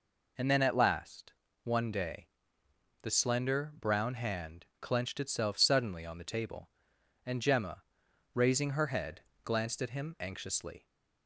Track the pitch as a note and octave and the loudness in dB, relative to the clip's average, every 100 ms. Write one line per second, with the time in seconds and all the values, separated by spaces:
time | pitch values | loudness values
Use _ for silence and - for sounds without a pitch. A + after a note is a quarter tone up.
0 | _ _ _ - C3 C#3 C3+ A2 A2 D#2+ | _ _ _ -2 2 4 4 6 4 4
1 | - - - _ _ _ - A#2 A#2 G2+ | -6 -20 -20 _ _ _ -2 0 0 -2
2 | E2+ - - _ _ _ _ _ _ _ | -4 -6 -14 _ _ _ _ _ _ _
3 | - - B2 A#2+ B2+ C#3 D3+ C#3 G#2+ G#2 | -2 0 2 0 2 -2 -4 -4 0 2
4 | A2+ A#2 A#2 F#2 D#2+ E2+ - _ - A#2+ | 0 -2 -2 -2 -6 -12 -18 _ -2 0
5 | B2 - - - G#2+ - - C3+ A#2 E2+ | 0 -4 -4 0 -2 2 4 4 2 -4
6 | E2 E2 - A2+ A2+ F2 F2+ _ _ _ | -8 -8 -4 -4 -4 -8 -12 _ _ _
7 | _ _ - B2+ C#3+ C3 F#2 D#2+ _ _ | _ _ -6 0 2 2 0 -8 _ _
8 | _ _ _ A#2+ B2+ C3 C#3+ C#3 D3 A#2 | _ _ _ 4 4 4 0 0 0 0
9 | D#2 E2 _ _ - A2+ A2+ - A#2+ C3 | -4 -10 _ _ -2 -2 0 -4 -4 -4
10 | D3+ E3 F#2 F#2+ F#2+ - E2 - _ _ | -8 -8 -8 -8 -6 -6 -6 -12 _ _
11 | _ _ | _ _